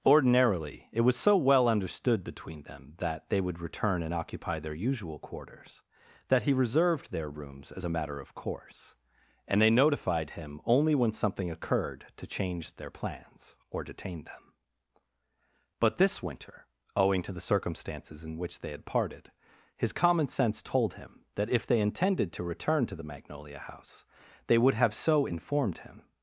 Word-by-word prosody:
Ordinarily, 125 Hz, -, +4 dB
it 115 Hz, -, +1 dB
was 125 Hz, +1 st, +5 dB
so 205 Hz, +9 st, +5 dB
well 135 Hz, -6 st, +5 dB
understood 110 Hz, 0 st, +1 dB
between 80 Hz, -3 st, -10 dB
them 75 Hz, -, -15 dB
that 80 Hz, -3 st, -4 dB
they 100 Hz, -, +2 dB
would 90 Hz, -3 st, -3 dB
return 85 Hz, +2 st, -1 dB
and 85 Hz, +1 st, -3 dB
occupy 85 Hz, -1 st, -4 dB
their 75 Hz, 0 st, -6 dB
usual 90 Hz, -, -3 dB
quarters -, -, -13 dB, 0.4 s
that 130 Hz, -1 st, +4 dB
he 140 Hz, -, +3 dB
reserved 145 Hz, +6 st, +2 dB
their 80 Hz, -2 st, -3 dB
rooms 70 Hz, -2 st, -12 dB
as 95 Hz, -, -6 dB
a 85 Hz, -, -2 dB
matter 75 Hz, -4 st, -3 dB
of 65 Hz, -, -17 dB
course -, -, -9 dB, 0.5 s
and 100 Hz, -, +2 dB
they 110 Hz, 0 st, +7 dB
notified 115 Hz, -, +3 dB
him 75 Hz, -2 st, -10 dB
only 145 Hz, +6 st, +4 dB
when 120 Hz, -6 st, +3 dB
something 100 Hz, -4 st, -1 dB
occurred 80 Hz, -1 st, -2 dB
to -, -, -11 dB
change 90 Hz, -4 st, -4 dB
their -, -, -10 dB
plans -, -, -9 dB, 0.2 s
or -, -, -4 dB
detain 85 Hz, -5 st, -9 dB
them. -, -, -17 dB, 1.3 s
But 110 Hz, -1 st, +3 dB
this 190 Hz, +1 st, +4 dB
winter, 85 Hz, -8 st, -10 dB, 0.3 s
owing 95 Hz, -2 st, +3 dB
to 95 Hz, -, -7 dB
the 90 Hz, -, -8 dB
circumstances 80 Hz, +1 st, -3 dB
in 80 Hz, 0 st, -8 dB
which 85 Hz, 0 st, -6 dB
they -, -, -7 dB
had 75 Hz, -, -10 dB
parted, -, -, -3 dB, 0.4 s
his -, -, 0 dB
common 175 Hz, -4 st, +3 dB
sense 120 Hz, -4 st, +1 dB
told -, -, 0 dB
him -, -, -17 dB
that 105 Hz, +2 st, -2 dB
if 120 Hz, -2 st, +1 dB
they 120 Hz, -3 st, +3 dB
intended 105 Hz, -, +1 dB
to -, -, -5 dB
return 125 Hz, -, 0 dB
to -, -, -8 dB
the 80 Hz, -, -10 dB
Magnolia 75 Hz, -1 st, -11 dB
House -, -, -10 dB, 0.4 s
they 115 Hz, -, +6 dB
would 130 Hz, +3 st, +5 dB
have 110 Hz, -2 st, +3 dB
so 150 Hz, 0 st, +4 dB
informed 100 Hz, -, -2 dB
him. -, -, -18 dB
100 Hz, 170 wpm, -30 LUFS, 80-125 Hz, 1.3 s, they